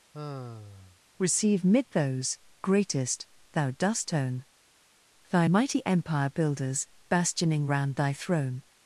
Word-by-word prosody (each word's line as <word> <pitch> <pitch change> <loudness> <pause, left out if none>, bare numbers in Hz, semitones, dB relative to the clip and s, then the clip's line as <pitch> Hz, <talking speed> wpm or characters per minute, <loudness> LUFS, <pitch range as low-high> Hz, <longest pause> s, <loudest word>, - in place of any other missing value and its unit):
Receive 195 +1 +3
'mid 230 +10 +5
those, 130 -6 -1 0.2
greatest, 190 -10 +1 0.3
thou 150 -5 0
dost 185 - -1
own, 130 -4 -2 0.9
Thy 170 -3 +4
mighty 235 +11 +2
empire 155 -6 +1
builders, 140 -3 -1 0.2
bastioning 170 -4 +2
round 140 -1 -1
thy 140 -2 +1
throne. 140 -4 -3
155 Hz, 100 wpm, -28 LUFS, 140-185 Hz, 0.9 s, mid